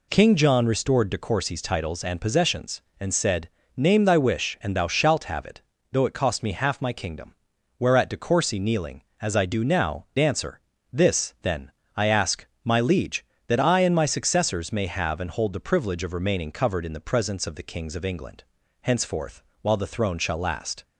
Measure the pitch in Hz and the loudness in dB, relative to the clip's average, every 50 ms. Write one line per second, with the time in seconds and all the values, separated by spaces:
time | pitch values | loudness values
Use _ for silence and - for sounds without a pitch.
0 | _ _ - - 214 226 214 151 151 147 131 123 117 117 110 - - - 131 123 | _ _ 4 6 6 8 8 6 6 6 6 6 4 2 2 0 2 2 2 2
1 | 110 95 98 92 - - 117 98 - - 90 80 - - 92 82 80 78 85 85 | 2 0 -2 -6 -2 0 0 0 0 -4 -8 -8 -4 -2 -2 -2 -2 -4 -6 -6
2 | - 90 87 87 - 107 113 165 175 - - 87 - - - - _ _ _ _ | -4 -6 -6 -4 -4 0 2 2 2 2 -2 -4 -8 -12 -14 -14 _ _ _ _
3 | 98 95 92 - - 104 90 85 82 - _ _ _ _ _ - 131 170 202 214 | -6 -4 -4 0 0 0 0 0 -4 -10 _ _ _ _ _ 0 2 4 4 6
4 | 208 190 175 160 135 120 92 - - - - _ - 101 95 92 87 87 - - | 6 6 4 4 4 2 0 0 -4 -8 -8 _ -6 -2 0 0 0 0 0 2
5 | - 156 160 151 - - 85 76 - - - - _ _ _ _ _ _ - 131 | 2 2 2 2 -2 -6 -6 -6 -8 -10 -20 -20 _ _ _ _ _ _ 0 0
6 | 131 - - - 139 127 - - - 107 90 - 131 143 131 - 135 123 120 - | 0 0 0 0 0 0 0 -2 -4 -6 -4 -2 -2 -2 -2 -2 -6 -6 -6 -6
7 | - 87 78 71 58 - _ _ _ _ _ _ _ _ _ _ 123 123 127 127 | -8 -10 -10 -10 -14 -18 _ _ _ _ _ _ _ _ _ _ 2 4 4 4
8 | 110 - - - - - 170 175 151 - 117 98 95 110 117 101 82 71 65 69 | 4 2 -4 -10 0 0 2 2 2 0 -4 -2 0 0 0 -2 -2 -6 -10 -14
9 | _ _ _ _ 110 107 101 107 95 90 110 110 113 135 180 175 113 78 73 73 | _ _ _ _ -6 0 0 0 0 2 0 0 0 2 2 2 0 0 -2 -8
10 | - _ _ 131 151 151 120 - - 71 - _ _ _ _ _ _ _ - 127 | -12 _ _ 0 2 2 0 -2 -6 -8 -12 _ _ _ _ _ _ _ 0 4
11 | 175 165 165 - - - _ _ - 98 82 71 67 67 _ _ _ _ _ - | 4 4 4 2 -4 -6 _ _ -4 -2 -2 -2 -6 -14 _ _ _ _ _ 0
12 | 104 107 107 107 95 - - - - _ _ _ _ 117 117 117 117 131 185 190 | 2 2 4 2 2 0 -4 -6 -10 _ _ _ _ 0 2 2 4 2 2 0
13 | 98 - - - _ _ _ _ _ - 117 120 135 160 180 185 185 180 175 165 | 0 -4 -6 -10 _ _ _ _ _ -2 0 2 4 4 4 4 4 4 4 2
14 | 156 135 - 131 - - - 180 170 - - 87 82 - 113 104 98 90 - 98 | 2 0 -2 -4 -2 0 0 0 0 0 -4 -6 -6 -4 -4 -4 -4 -4 -2 -2
15 | 87 80 78 82 92 85 - - 110 104 90 - _ - 185 180 127 101 90 87 | -2 -2 -2 -4 -6 -6 -2 -2 -2 -2 -2 -6 _ 0 0 0 0 -2 -4 -4
16 | 95 85 85 87 92 101 101 92 80 76 - - 131 117 95 87 82 82 78 76 | -4 -4 -4 -2 -2 0 -2 -2 -4 -6 -4 -2 -2 -2 0 -2 -4 -6 -8 -10
17 | _ - - 120 104 104 101 92 - - 78 - - - - 85 80 78 78 - | _ -2 -2 -2 0 -2 -6 -6 -8 -10 -10 -12 -14 -10 -10 -8 -8 -8 -8 -6
18 | 85 95 90 80 65 53 - - _ _ _ _ _ _ _ _ _ - 123 117 | -4 -4 -6 -6 -10 -12 -16 -18 _ _ _ _ _ _ _ _ _ -2 0 0
19 | - - - 80 71 - - - _ _ _ _ - 104 110 98 98 - - - | -2 -6 -6 -6 -6 -8 -12 -20 _ _ _ _ 0 0 0 0 0 -6 -2 -2
20 | 113 98 87 82 - - 87 76 90 87 76 - - - - - _ _ _ | 0 0 0 -2 -2 -4 -4 -2 -2 -2 -4 -4 -6 -10 -12 -12 _ _ _